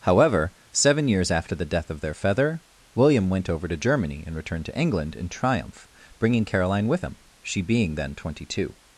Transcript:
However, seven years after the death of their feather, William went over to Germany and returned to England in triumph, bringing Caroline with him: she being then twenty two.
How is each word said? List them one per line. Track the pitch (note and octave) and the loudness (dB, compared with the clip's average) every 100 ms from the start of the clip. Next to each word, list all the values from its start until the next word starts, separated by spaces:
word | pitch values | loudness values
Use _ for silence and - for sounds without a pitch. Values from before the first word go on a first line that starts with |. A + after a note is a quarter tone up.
However, | - F#2 D#3 F#2+ D#2+ - - | 6 6 6 4 0 -6 -8
seven | - C#3+ D3 C#3+ | 2 4 4 2
years | G2 F2+ | 2 2
after | F2+ - | 0 -2
the | E2+ | -6
death | D#2+ E2+ - | -2 -2 -4
of | D2+ | -6
their | D#2 | -6
feather, | D2+ G2 G2+ D3 D#3+ _ _ _ | -2 0 2 0 -2 _ _ _
William | A2+ C#3+ C3+ F#2+ | 2 4 4 2
went | F#2 F#2 | 0 0
over | D#2+ E2 | -4 -2
to | E2 | -2
Germany | A#2 C#3+ D#2+ C#2+ | 0 0 -2 -6
and | D2+ | -8
returned | D#2+ - E2 | -8 -6 -6
to | D#2 - | -6 -4
England | E3 F#2+ D2+ | -2 0 -4
in | B1 F2+ | -6 -10
triumph, | - B2+ A#2+ D#2 - - - - - | -4 -2 -2 -6 -16 -20 -20 -20 -2
bringing | A2+ A#2+ | 0 0
Caroline | G#2 F#2+ F#2 G2 G#2+ | 0 0 0 0 0
with | F3 | -2
him: | C#2 C#2 - _ | -4 -12 -20 _
she | - G2+ | -6 -6
being | F2+ A#2+ F#2 | 0 0 0
then | D2+ C#2 | -2 -6
twenty | C#2+ E2 D2+ | -6 -10 -10
two. | D2+ - D#2 - _ | -8 -4 -4 -6 _